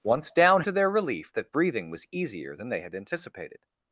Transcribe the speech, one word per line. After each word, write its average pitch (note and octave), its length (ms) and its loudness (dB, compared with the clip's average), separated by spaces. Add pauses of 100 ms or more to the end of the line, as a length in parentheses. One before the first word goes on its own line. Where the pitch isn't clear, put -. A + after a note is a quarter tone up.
Once B2 280 0
down, F3+ 320 6
to G3 80 -2
their G3 180 2
relief D#3 420 -2
that - 220 -6
breathing B2 380 0
was E2 200 -12
easier G2 460 -8
than A#2+ 140 -10
they F2+ 100 -4
had F2 140 -14
anticipated. G2 640 -10 (340)